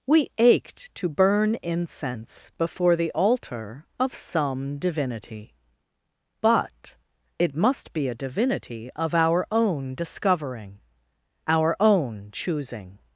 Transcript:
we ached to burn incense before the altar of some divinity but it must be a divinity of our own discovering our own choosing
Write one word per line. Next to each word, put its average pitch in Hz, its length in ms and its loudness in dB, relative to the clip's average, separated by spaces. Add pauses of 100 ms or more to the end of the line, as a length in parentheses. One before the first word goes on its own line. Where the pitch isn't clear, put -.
we 302 300 4
ached - 580 4
to - 120 -4
burn 202 540 2
incense 156 960 -6
before 175 380 2
the 165 160 -2
altar 147 760 -2 (140)
of 262 140 0
some 139 640 -4
divinity 127 760 -4 (880)
but - 540 0 (420)
it 160 180 0
must 202 380 0
be 143 140 -2
a 120 80 -4
divinity 131 800 -4
of 160 180 -2
our 165 380 2
own 160 440 0
discovering 131 840 -2 (680)
our 160 320 2
own 131 520 2
choosing 117 680 -6 (160)